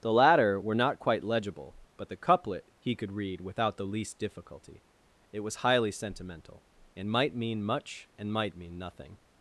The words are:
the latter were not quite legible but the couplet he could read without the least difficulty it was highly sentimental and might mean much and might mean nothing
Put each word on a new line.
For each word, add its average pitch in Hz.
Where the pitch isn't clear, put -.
the 113
latter 117
were 107
not 123
quite 113
legible 98
but -
the 92
couplet 110
he 123
could 98
read 95
without 98
the 101
least 104
difficulty 85
it 107
was 107
highly 123
sentimental 90
and 98
might 123
mean 113
much -
and 104
might 107
mean 87
nothing 90